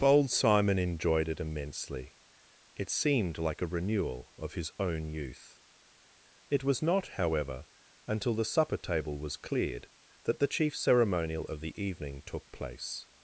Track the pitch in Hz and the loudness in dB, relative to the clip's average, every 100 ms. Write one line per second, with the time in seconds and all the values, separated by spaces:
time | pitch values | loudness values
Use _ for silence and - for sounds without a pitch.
0 | 139 147 139 - 120 104 101 95 90 82 | 8 6 6 2 6 6 6 2 2 2
1 | 85 80 80 80 78 78 73 - - 67 | 2 4 2 -2 -4 -4 -6 -8 -8 -8
2 | 65 - _ _ - _ - - 101 - | -8 -18 _ _ -20 _ -18 -8 -6 0
3 | 147 139 90 80 80 78 85 85 92 107 | 2 2 2 0 -2 -2 -2 0 0 0
4 | 76 64 - - 80 - 78 - 95 80 | 0 -4 -10 -10 -6 -6 -6 -4 -2 -2
5 | 78 78 67 62 - - _ _ _ _ | -4 -6 -6 -10 -20 -20 _ _ _ _
6 | _ _ - _ _ 139 135 135 156 190 | _ _ -20 _ _ 0 0 0 2 0
7 | - - 87 78 69 65 - _ _ _ | -2 -2 0 2 -2 -6 -12 _ _ _
8 | - 107 123 113 110 - 156 101 - 85 | -6 -2 0 0 2 2 2 -2 0 -2
9 | 73 73 73 - - 135 82 60 - - | 0 -4 -6 -8 -4 -2 -2 -4 -10 -20
10 | _ - - 120 143 - 151 - - 123 | _ -6 -4 0 0 0 -2 0 4 4
11 | 110 90 82 80 - 73 82 85 98 87 | 4 2 0 -2 -4 -6 -6 -4 -6 -4
12 | 71 69 - 76 - - 65 62 - - | -8 -8 -8 -10 -10 -10 -8 -8 -10 -10
13 | - - | -14 -20